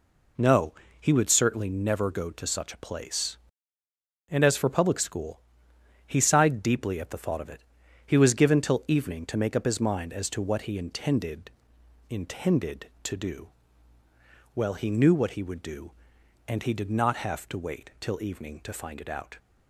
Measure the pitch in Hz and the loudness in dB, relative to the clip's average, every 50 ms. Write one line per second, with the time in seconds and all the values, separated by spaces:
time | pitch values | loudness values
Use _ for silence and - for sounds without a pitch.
0 | _ _ _ _ _ _ _ - 117 127 135 107 82 78 _ - - - - - | _ _ _ _ _ _ _ 2 6 6 6 6 4 0 _ -18 -20 -20 -20 -4
1 | - 160 151 127 107 - - - 123 117 - 110 104 95 92 98 101 107 107 101 | 0 2 4 4 4 4 2 4 4 2 2 0 -4 -2 -2 -2 0 0 0 0
2 | 101 98 87 - 85 85 82 - - - - 95 87 - - - - - 87 82 | 0 -2 -2 -4 -6 -6 -8 -8 -6 -6 -4 -6 -6 -10 -12 -16 -12 -10 -10 -10
3 | - 80 - - - - - - _ _ _ _ _ _ _ _ _ _ _ _ | -8 -8 -6 -6 -6 -6 -8 -12 _ _ _ _ _ _ _ _ _ _ _ _
4 | _ _ _ _ _ _ 147 143 147 143 139 - - 131 - - 180 180 - - | _ _ _ _ _ _ 2 4 4 4 4 4 0 0 2 4 4 4 2 0
5 | - - - 85 78 78 - _ _ _ _ _ _ _ _ _ _ _ _ _ | -2 -6 -6 -8 -8 -8 -12 _ _ _ _ _ _ _ _ _ _ _ _ _
6 | _ _ - 139 - - - 151 156 156 135 107 95 113 120 117 - 101 92 80 | _ _ 0 2 4 6 6 6 6 6 2 0 0 0 0 0 0 -4 -4 -4
7 | - - - 87 - 95 82 80 - - 69 - _ _ _ _ _ _ - _ | -6 -10 -10 -8 -4 -4 -4 -4 -6 -10 -14 -18 _ _ _ _ _ _ -20 _
8 | _ - 151 139 139 127 117 - 147 143 151 147 139 - 135 - - - 156 147 | _ 2 6 6 8 6 8 6 6 6 6 2 4 2 0 0 2 0 0 0
9 | 135 - 85 82 82 - - 110 107 110 - 120 - 123 110 - 113 107 101 90 | 0 -2 -8 -8 -8 -4 -2 -2 -2 0 0 0 0 0 0 0 0 0 0 -2
10 | 82 85 82 98 92 - - 110 101 95 107 104 - - 104 95 87 87 - - | -6 -8 -8 -8 -6 -6 -4 -4 -2 -2 -2 -2 -2 -6 -6 -6 -6 -8 -10 -6
11 | - 147 143 120 - 82 76 78 90 - _ _ _ _ _ _ - - - _ | -2 0 0 0 -2 -4 -10 -12 -14 -20 _ _ _ _ _ _ -20 -20 -20 _
12 | _ _ 120 101 87 - - - - 185 180 131 87 76 69 - - - _ _ | _ _ -8 -8 -8 -10 -12 -4 2 2 2 2 2 -4 -8 -12 -16 -20 _ _
13 | _ - 110 95 101 95 73 65 - - _ _ _ _ _ _ _ _ _ _ | _ -8 -6 -4 -4 -6 -6 -8 -14 -20 _ _ _ _ _ _ _ _ _ _
14 | _ _ _ _ _ _ - - _ _ _ 120 113 101 95 - - 107 104 113 | _ _ _ _ _ _ -20 -20 _ _ _ -2 -2 -2 -2 -4 -4 -2 2 6
15 | 131 160 180 151 120 101 - 104 98 87 90 85 - 82 73 71 - - - - | 6 6 6 6 2 -2 -2 -8 -8 -8 -8 -10 -8 -10 -10 -10 -12 -16 -20 -20
16 | - _ _ _ _ _ _ _ _ - 117 107 - 120 113 104 104 98 110 113 | -20 _ _ _ _ _ _ _ _ -4 -4 -2 -2 -2 -2 -2 -4 -2 0 2
17 | 117 120 120 - - 107 80 - - _ - 95 85 85 73 - - - _ _ | 2 2 0 -2 -4 -6 -6 -6 -8 _ -10 -8 -6 -8 -8 -10 -14 -20 _ _
18 | - - 98 - 107 101 90 - 80 76 73 73 _ - - - - 80 76 71 | -6 -6 -4 -4 -4 -8 -8 -8 -12 -14 -14 -12 _ -12 -10 -10 -12 -12 -12 -12
19 | - - 78 69 - _ - - _ _ _ _ _ | -10 -8 -8 -8 -8 _ -20 -20 _ _ _ _ _